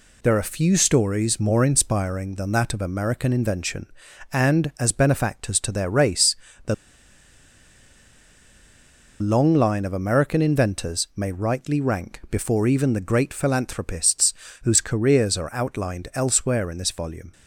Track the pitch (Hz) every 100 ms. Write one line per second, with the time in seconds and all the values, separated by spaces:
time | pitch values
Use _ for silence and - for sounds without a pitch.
0 | _ _ - 110 - - 165 185 - 143
1 | 101 104 113 - 104 113 131 139 - 107
2 | 92 92 98 95 98 113 117 104 92 95
3 | 104 123 127 123 113 92 - - - -
4 | - - - 135 131 160 147 - 120 -
5 | 139 131 110 - - 98 - 101 92 117
6 | 135 87 - - - - - 107 _ _
7 | _ - _ - - _ - _ - _
8 | - - _ _ _ - - - _ _
9 | _ _ 104 113 151 160 110 104 98 92
10 | 95 123 143 160 156 139 110 95 87 85
11 | - - 98 90 110 131 - 147 131 101
12 | 87 - - 104 - 110 113 135 139 107
13 | 95 117 139 - 143 131 120 - 98 92
14 | - - - - - - 120 110 - 113
15 | 123 143 104 92 80 123 127 - 92 90
16 | - 135 131 - 131 123 90 85 92 -
17 | 82 82 85 _